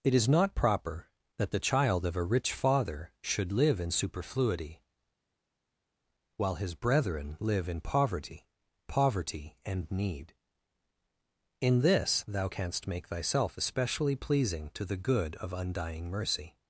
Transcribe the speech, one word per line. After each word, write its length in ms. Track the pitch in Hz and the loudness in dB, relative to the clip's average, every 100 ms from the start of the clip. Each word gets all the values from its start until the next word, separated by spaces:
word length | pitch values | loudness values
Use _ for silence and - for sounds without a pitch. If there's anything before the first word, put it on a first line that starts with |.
It 120 | 139 | 4
is 120 | 127 113 | 4 6
not 280 | 156 190 | 4 4
proper, 560 | - 113 101 - 82 - _ _ - | 2 2 2 -2 -10 -12 _ _ -4
that 140 | 104 | -2
the 80 | 95 | 0
child 480 | - 139 135 90 87 | 2 2 4 2 0
of 80 | |
a 80 | 87 | -2
rich 300 | 87 120 - | 2 2 0
father 600 | - 131 139 98 76 - _ | 0 2 2 0 -6 -10 _
should 300 | - - 90 | -4 -2 0
live 280 | 101 151 101 | 2 2 2
in 120 | 85 | 0
superfluity, 880 | - 98 90 - 131 123 85 76 82 _ _ _ _ _ _ _ _ _ _ _ _ _ _ _ - | -2 -2 -6 -6 -2 0 0 -6 -12 _ _ _ _ _ _ _ _ _ _ _ _ _ _ _ -2
while 180 | 98 | -2
his 180 | 82 90 | 0 -4
brethren 640 | 82 117 143 113 78 73 78 | -2 2 2 2 -4 -6 -4
live 300 | 107 104 85 | 0 0 0
in 100 | 85 | -4
poverty 680 | - 139 135 87 - 78 _ _ _ _ - | 0 2 2 0 -6 -16 _ _ _ _ -4
poverty 680 | - 139 98 80 78 76 _ | 2 2 2 -4 -8 -12 _
and 280 | - 95 82 | -6 -4 -2
need. 420 | 92 101 76 71 _ _ _ _ _ _ _ _ _ _ _ _ _ | -2 -2 -4 -10 _ _ _ _ _ _ _ _ _ _ _ _ _
In 200 | 127 123 | 4 4
this 440 | 143 190 - - - | 6 4 2 -2 -2
thou 220 | 101 95 | -2 -2
canst 400 | - 90 - - | -2 -4 -4 -4
make 220 | 87 - | -6 -6
thyself 500 | 85 - 143 101 - | -6 -2 0 -2 -4
especially 560 | - - 123 - 147 | -4 -2 -2 0 -2
pleasing 560 | 135 - 143 117 82 76 | -2 0 2 2 -2 -8
to 100 | - | -6
the 120 | 95 95 | -4 -2
Good 380 | 90 123 80 - | 2 2 0 -4
of 160 | 90 | -6
undying 560 | 92 92 90 82 82 85 | -4 -4 -2 -4 -6 -6
mercy. 480 | 98 110 - 78 _ | -4 -2 -4 -6 _